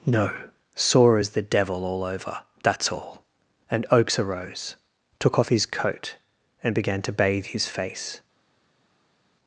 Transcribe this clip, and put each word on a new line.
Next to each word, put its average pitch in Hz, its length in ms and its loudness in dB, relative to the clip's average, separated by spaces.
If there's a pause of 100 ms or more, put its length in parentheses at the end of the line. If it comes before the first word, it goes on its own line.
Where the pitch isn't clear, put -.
"No; 110 320 2 (380)
sore 120 460 6
as 101 140 -2
the 107 100 -2
devil 95 420 0
all 92 200 -4
over, 92 360 -6 (220)
that's - 280 0
all," - 320 -10 (480)
and 113 220 -2
Oakes 117 260 4
arose, 95 600 -8 (420)
took - 180 2
off 120 120 2
his 113 160 2
coat, - 500 -6 (480)
and 110 100 0
began 101 280 -2
to - 100 -6
bathe 98 360 0
his - 180 -4
face. - 560 -10 (1300)